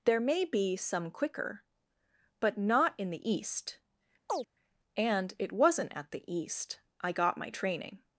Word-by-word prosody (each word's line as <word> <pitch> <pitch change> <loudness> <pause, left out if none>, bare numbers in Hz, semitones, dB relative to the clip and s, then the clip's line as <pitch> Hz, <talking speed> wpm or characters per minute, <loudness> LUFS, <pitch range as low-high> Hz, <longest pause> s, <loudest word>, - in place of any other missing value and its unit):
There 230 -1 +6
may 300 +10 +3
be 195 - +1
some 175 -3 -2
quicker, 300 - -4 0.8
but 215 -2 +2
not 235 +11 +5
in 195 -4 -3
the 165 +7 -5
East, 215 - -2 1.2
and 205 -4 +2
it 195 - -3
wasn't 330 +7 +5
at 145 0 -8
the - - -8
East 170 -3 -4 0.2
I 180 0 -1
got 175 0 +3
my - - -6
training. 190 +1 -3
200 Hz, 145 wpm, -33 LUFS, 180-235 Hz, 1.2 s, There